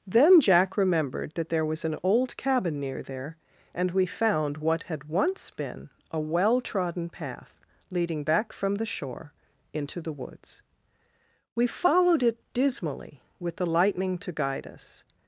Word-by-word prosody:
Then 305 - +8
Jack 190 -3 +4
remembered 160 -7 +1
that 165 -1 -3
there 160 -1 +1
was 155 +1 -3
an 155 -1 -1
old 235 +7 +2
cabin 190 - 0
near 135 -1 -4
there, 135 +4 -8 0.4
and 180 +1 0
we 185 0 +2
found 155 -9 0
what 160 +2 0
had 155 -4 -6
once 300 - -1
been - - -8 0.2
a 160 - -2
well 180 +11 +2
trodden 175 -6 -3
path - - -9 0.4
leading 170 -4 -1
back 160 +9 +1
from 200 0 -1
the 225 +1 -2
shore 145 - -7 0.4
into 150 +3 -5
the 160 -1 -5
woods. 130 -4 -12 0.9
We 240 +1 +3
followed 355 +1 +4
it 230 -1 +3
dismally, 175 - -2 0.2
with 175 +1 -4
the 180 -3 -1
lightning 185 +2 +2
to 180 - -7
guide 135 -3 -2
us. - - -16
175 Hz, 155 wpm, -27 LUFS, 155-215 Hz, 0.9 s, Then